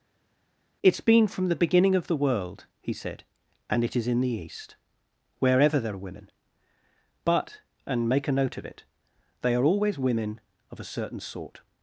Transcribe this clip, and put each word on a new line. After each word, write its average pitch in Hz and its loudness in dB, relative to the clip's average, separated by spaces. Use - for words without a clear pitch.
"It's 185 4
been 226 6
from 185 -2
the 165 0
beginning 180 4
of 180 -2
the 165 0
world," 113 -2
he 117 -6
said, 87 -8
"and 120 0
it 107 -6
is 117 0
in 123 0
the 127 0
East, - -10
wherever 135 4
there 110 -4
are 95 -8
women. 87 -12
But - -2
and 120 -2
make 139 0
a 139 0
note 135 0
of - -10
it - -14
they 123 0
are 123 2
always 196 0
women 113 -2
of - -14
a 107 -10
certain 113 -8
sort." - -12